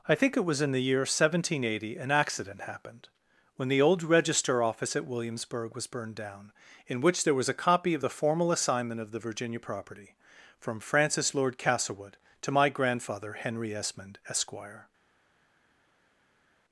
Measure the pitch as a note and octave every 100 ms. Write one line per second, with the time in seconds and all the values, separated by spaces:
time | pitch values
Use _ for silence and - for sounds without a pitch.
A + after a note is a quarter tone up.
0 | - D#3 C4+ C4+ F3 C#3 D3 C3 C3 C3
1 | C3 - D#3 F3 - D3+ A#2 A2 G#2+ F3+
2 | C3 D3 C#3+ - G2 G2 - G#2 - A#2
3 | - _ _ _ _ - C3 C3+ D3 F#3
4 | D#3+ E3 D#3 D3+ - B2 A2+ - B2+ D3
5 | D3 A#2+ A#2 A#2 - A#2+ A2+ A#2+ - B2+
6 | A2 A2 G#2 G2+ G2+ _ - - - B2+
7 | D#3 F3+ E3 C3 B2 - - F3 F3+ D#3
8 | B2+ - D3+ D#3+ E3+ E3+ - B2 A#2+ A2+
9 | G#2+ A2 A2+ G#2 B2 A#2 - G2+ - G2+
10 | G2+ _ _ - - _ - A2 - D3
11 | D3+ - C#3 C#3+ C3 B2 B2+ A#2+ - G2
12 | G2+ - _ _ - C#3 C#3+ C#3 C3 B2
13 | - G#2 G#2+ G2+ B2+ A2+ A2+ G#2 G2 -
14 | G2 G2+ - B2 - G#2 G2+ G#2+ - _
15 | _ _ _ _ _ _ _ _ _ _
16 | _ _ _ _ _ _ _